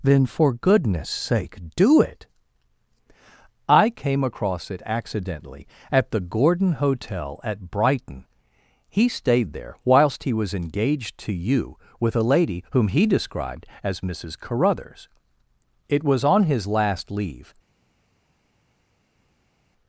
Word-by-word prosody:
"Then, 135 -1 +5
for 145 +1 +2
goodness 120 - +2
sake, - - -2 0.2
do 230 - +7
it!" - - -6 1.4
"I 220 +2 +7
came 140 -10 -2
across 100 -8 -4
it 90 - -8
accidentally 100 -7 -7 0.2
at 130 -3 +3
the 110 - -1
Gordon 155 - +2
Hotel 110 - -3
at 105 -5 -7
Brighton. 105 - -1 0.6
He 225 +4 +3
stayed 120 - 0
there, - - -12
whilst 135 +3 +5
he 130 - -1
was 105 -3 -2
engaged 105 - -3
to 105 - -5
you, 110 +8 -2 0.2
with 115 -1 0
a 115 - +2
lady 125 - +2
whom 125 -5 +3
he 150 - +3
described 210 -3 -3 0.2
as 95 -3 -4
Missus 85 -3 -7
Carruthers. - - -2 0.8
It 145 +1 0
was 140 -3 +2
on 200 +8 +5
his 135 - 0
last 105 -3 -1
leave." 95 -12 -7
115 Hz, 125 wpm, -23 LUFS, 95-140 Hz, 1.4 s, do